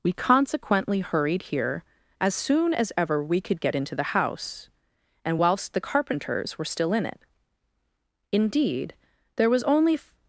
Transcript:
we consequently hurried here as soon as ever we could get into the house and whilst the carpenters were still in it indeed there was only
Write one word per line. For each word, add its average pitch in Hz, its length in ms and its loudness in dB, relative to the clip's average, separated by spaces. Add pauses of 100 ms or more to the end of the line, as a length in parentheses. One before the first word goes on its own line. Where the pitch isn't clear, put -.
we 180 100 2
consequently 220 880 2
hurried 160 520 -2
here 135 300 -2 (360)
as 190 140 2
soon 330 400 2
as - 240 0
ever 156 260 0
we 170 180 0
could 175 200 -2
get 131 140 0
into 139 200 -2
the 147 160 -4
house - 580 -4 (540)
and 165 160 -2
whilst 175 360 0
the 185 80 -2
carpenters - 760 -2
were 156 80 -6
still 165 280 -2
in 214 120 0
it - 140 -10 (1120)
indeed 202 640 0 (420)
there 226 140 2
was 247 140 2
only 311 340 4 (320)